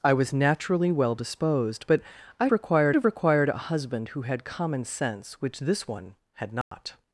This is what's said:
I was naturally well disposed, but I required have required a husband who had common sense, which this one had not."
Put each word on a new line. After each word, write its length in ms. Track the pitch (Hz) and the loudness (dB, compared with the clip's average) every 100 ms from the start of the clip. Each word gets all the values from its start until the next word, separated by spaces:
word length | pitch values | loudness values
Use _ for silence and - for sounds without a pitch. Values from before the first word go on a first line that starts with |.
I 100 | 143 | 4
was 200 | 135 131 | 4 2
naturally 580 | 139 143 156 - 175 175 | 2 2 2 0 0 2
well 240 | 156 123 | 2 0
disposed, 720 | 117 120 - 160 143 110 110 - | 0 -6 -4 0 0 0 -4 2
but 140 | 156 - - - - | 2 2 -20 -20 -4
I 100 | 262 | 0
required 440 | 220 - 160 147 | 0 2 4 4
have 140 | 302 | 4
required 440 | 226 - 165 151 143 | 2 2 2 4 4
a 80 | - | 0
husband 520 | - 160 131 117 113 | -4 -4 -2 -6 -6
who 140 | 147 | -8
had 200 | 123 127 | -6 -6
common 420 | - - 165 139 | -6 -6 -2 -2
sense, 500 | 117 - 131 104 - | -6 -4 -4 -4 -12
which 240 | - 135 - | -8 -8 -4
this 280 | 139 202 - | -2 -2 -4
one 280 | 101 90 - _ | -10 -12 -20 _
had 180 | - 104 | -10 -8
not." 420 | 113 - - - - _ | -6 -8 -10 -16 -18 _